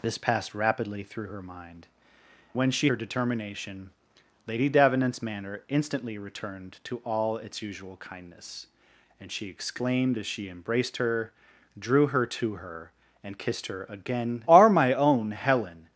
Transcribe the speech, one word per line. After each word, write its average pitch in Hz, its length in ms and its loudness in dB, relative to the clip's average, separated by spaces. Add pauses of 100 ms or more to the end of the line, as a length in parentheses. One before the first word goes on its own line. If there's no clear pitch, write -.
This 113 160 -2
passed - 380 -2
rapidly 104 480 0
through 107 240 -10
her 98 160 -12
mind; 87 440 -16 (680)
when 131 160 4
she 139 200 2
her 127 100 4
determination, 104 920 -6 (580)
Lady 117 220 0
Davenant's 131 540 4
manner 101 440 -8
instantly 131 520 -2
returned 95 680 -10
to 120 200 -8
all 110 340 -2
its - 240 -12
usual 95 340 -12
kindness, - 720 -16 (520)
and 95 120 -16
she - 160 -8
exclaimed 127 720 -2
as 98 80 -8
she 98 240 -8
embraced 113 480 -2
her, 117 340 -2 (460)
drew 131 300 4
her 123 180 0
to 110 300 -4
her, 85 340 -12 (320)
and 98 160 -12
kissed - 260 -4
her 95 240 -8
again 117 560 -6
are 185 240 12
my 143 240 4
own 127 380 4
Helen! 104 540 0 (100)